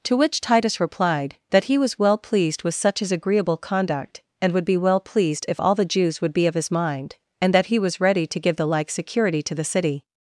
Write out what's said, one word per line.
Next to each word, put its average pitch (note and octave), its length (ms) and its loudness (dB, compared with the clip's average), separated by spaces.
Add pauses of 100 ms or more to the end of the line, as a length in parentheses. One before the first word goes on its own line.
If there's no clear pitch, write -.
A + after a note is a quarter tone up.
To B3 140 0
which D4+ 240 0
Titus A3+ 380 2
replied, D#3+ 560 -2 (160)
that F#3+ 140 4
he C4+ 120 0
was C4+ 220 0
well G#3 180 4
pleased F3 480 -2
with E3+ 100 -2
such - 260 0
his F#3+ 120 -2
agreeable F#3 460 0
conduct, F#3 640 -4 (180)
and F3+ 140 0
would F3+ 120 0
be F#3 120 2
well F#3 220 2
pleased D#3 480 -2
if - 140 -4
all G3 160 2
the G3+ 100 0
Jews E3+ 340 0
would D#3+ 140 -2
be E3+ 120 2
of E3 80 0
his E3 180 -4
mind, D3+ 440 -4 (240)
and F#3 140 2
that F#3 140 4
he A3+ 120 2
was F#3 220 -2
ready F#3 260 2
to - 120 -8
give E3 180 0
the D#3 80 0
like D#3 240 -2
security F3 540 -2
to - 120 -6
the D#3 80 -4
city. D3+ 420 -2 (180)